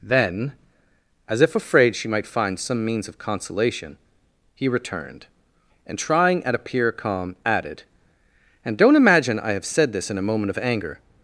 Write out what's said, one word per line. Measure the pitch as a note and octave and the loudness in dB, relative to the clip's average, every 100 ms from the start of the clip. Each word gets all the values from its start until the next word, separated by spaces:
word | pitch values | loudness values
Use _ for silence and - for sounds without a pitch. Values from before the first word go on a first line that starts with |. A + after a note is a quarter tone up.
Then, | G2+ B2+ G2+ F#2 C3+ - _ _ _ _ _ _ - | 2 2 2 -2 -6 -8 _ _ _ _ _ _ -6
as | A2 | 2
if | D#3+ | 4
afraid | A3 - D#3 A#2+ | 2 2 4 4
she | G2+ A2+ | 2 -2
might | G#2+ | -4
find | - A#2+ G2+ F#2 | -2 -2 -2 -4
some | - A#2+ | -4 -4
means | A2 A2+ G2 | -2 -4 -6
of | - | -10
consolation, | - G#2 - F#2 A#2 - D#2 C#2+ _ _ _ _ _ | -6 -6 -4 -2 0 -2 -12 -18 _ _ _ _ _
he | _ C3 | _ -2
returned | A#2+ - F2 C2 C2 - _ _ _ _ _ - | -2 -4 -10 -10 -16 -20 _ _ _ _ _ -14
and | F2+ | -10
trying | - D#3+ F3+ F3+ | 0 2 2 2
at | B2+ A#2+ | -2 -4
appear | - B2+ A#2 | -2 0 0
calm | - A2+ F#2+ F2+ F#2 A2+ | -2 -4 -4 -6 -4 -2
added: | G#2 D#2 D2+ _ _ _ _ _ _ _ _ | 0 -2 -14 _ _ _ _ _ _ _ _
"And | A#2 G#2+ | -8 4
don't | A3+ D4+ | 6 8
imagine | A#3+ E3+ B2+ A2 | 6 6 4 -2
I | A2 | -2
have | G2+ - | -4 -2
said | - D3 | 0 0
this | G2+ - | 0 -4
in | G2 | -4
a | |
moment | G2+ A2 G#2 | -2 -2 -2
of | F#2+ | -2
anger. | B2 A2+ E2 D2 _ _ | -2 -2 -6 -14 _ _